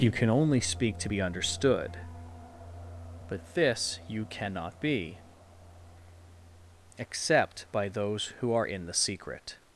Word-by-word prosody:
You 120 - +7
can 115 0 +3
only 140 0 +5
speak 90 +3 0
to 90 +4 -4
be 105 -1 -1
understood, 90 +2 +1 1.3
but 95 0 -6 0.2
this 85 +2 +3
you 110 +1 -6
cannot 95 -5 -7
be, 105 - -1 1.8
except - - +2
by 100 -2 0
those 105 0 -3
who 120 -2 0
are 115 -1 +2
in 95 -3 -6
the 85 - -10
secret. - - -1
100 Hz, 125 wpm, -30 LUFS, 90-115 Hz, 1.8 s, You